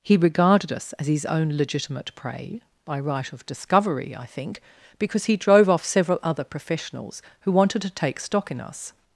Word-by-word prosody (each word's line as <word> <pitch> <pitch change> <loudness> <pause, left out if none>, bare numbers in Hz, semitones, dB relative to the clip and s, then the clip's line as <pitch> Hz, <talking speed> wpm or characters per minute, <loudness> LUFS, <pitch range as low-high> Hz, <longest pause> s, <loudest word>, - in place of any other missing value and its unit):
He 205 - +5
regarded 180 +3 +4
us - - -8
as 150 - -8
his 150 -1 0
own 160 -2 -1
legitimate 145 -1 -4
prey, 185 - -11 0.2
by 145 -3 -5
right 140 -2 -5
of 130 -3 -17
discovery, 195 +2 0
I - - -13
think, - - -11 0.4
because 210 0 -2
he 220 0 +2
drove 200 +2 +7
off 175 -3 +2
several 180 -2 +1
other 160 -3 -2
professionals 155 +4 -8 0.2
who 195 - -1
wanted 195 +3 +3
to 195 - -5
take 150 -7 -4
stock 205 -1 -3
in 140 - -8
us. - - -12
175 Hz, 185 wpm, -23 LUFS, 150-200 Hz, 0.4 s, drove